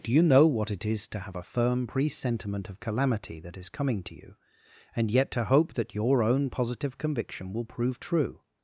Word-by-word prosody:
Do 115 - -4
you 155 +6 +7
know 150 -1 +8
what 110 -7 0
it 100 -4 -5
is 110 -1 0
to 105 - -5
have 95 -1 -10
a 90 - -6
firm 125 +5 0
presentiment 115 -7 -1
of 95 0 -12
calamity 115 -6 -1
that 85 +2 -12
is 95 -1 -6
coming 140 -7 -2
to - - -9
you - - -18 0.6
and 115 -2 0
yet 130 +3 +4
to 120 - 0
hope 140 +8 +4
that 115 - -3
your 120 +4 +3
own 130 +5 +2
positive 125 +2 -3
conviction 115 -10 -4
will 115 +2 -4
prove 120 +2 -3
true? 160 - -1
120 Hz, 210 wpm, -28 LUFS, 105-135 Hz, 0.6 s, know